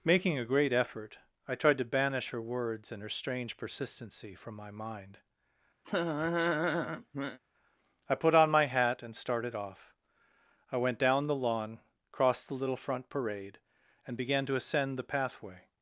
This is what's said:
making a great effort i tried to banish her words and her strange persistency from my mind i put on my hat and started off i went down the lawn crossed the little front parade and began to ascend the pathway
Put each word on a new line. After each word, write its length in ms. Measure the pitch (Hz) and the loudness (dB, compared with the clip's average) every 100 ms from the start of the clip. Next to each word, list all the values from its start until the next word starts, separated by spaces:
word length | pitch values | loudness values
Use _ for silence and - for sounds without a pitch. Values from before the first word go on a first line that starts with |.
making 360 | 160 185 185 143 | 6 4 4 0
a 60 | |
great 280 | 117 135 143 | 2 2 4
effort 460 | 120 120 113 107 - _ _ - | 4 2 -4 -12 -16 _ _ -8
i 60 | |
tried 240 | 127 156 135 | 4 4 4
to 80 | |
banish 460 | 117 135 139 135 - | 2 2 2 0 -4
her 100 | 120 | -6
words 500 | 113 123 117 110 107 | -4 -2 -2 -4 -8
and 120 | 107 | -10
her 60 | 107 | -6
strange 460 | - - 127 117 | -4 -2 -4 -4
persistency 800 | - 110 - 135 - 110 - 107 | -6 -8 -4 -4 -6 -8 -10 -12
from 220 | 92 - | -12 -12
my 160 | 107 104 | -12 -12
mind 480 | 104 110 107 98 98 _ _ _ _ _ _ - 190 170 147 165 170 170 156 170 165 127 147 - 139 139 120 _ _ _ _ _ _ - | -8 -8 -8 -12 -20 _ _ _ _ _ _ -4 -2 0 0 0 2 2 2 0 0 -2 -6 -10 -8 -8 -8 _ _ _ _ _ _ -4
i 60 | |
put 200 | 135 160 | 2 6
on 160 | 160 156 | 6 6
my 160 | 151 143 | 4 4
hat 360 | 127 120 127 | 2 2 0
and 140 | 117 113 | -8 -8
started 360 | - 117 120 | -2 -2 -2
off 400 | 110 101 95 - _ _ _ _ _ _ _ _ | -6 -8 -12 -20 _ _ _ _ _ _ _ _
i 60 | 127 | 0
went 220 | 123 123 | 0 4
down 280 | 131 135 147 | 4 4 2
the 80 | |
lawn 460 | 139 123 113 110 113 _ _ _ | 0 0 0 -4 -10 _ _ _
crossed 340 | - 131 120 - | 2 4 4 -4
the 80 | |
little 220 | 131 131 127 | -4 -4 -4
front 320 | - 127 - | -4 -6 -4
parade 500 | 143 117 101 98 - _ _ _ _ - | -4 -4 -4 -10 -16 _ _ _ _ -10
and 100 | 120 | -6
began 300 | 127 139 135 | 0 0 0
to 80 | |
ascend 420 | 131 - 151 135 127 | -2 0 0 0 -4
the 60 | |
pathway 600 | 123 143 131 - 101 95 _ _ | -4 -2 -2 -6 -16 -16 _ _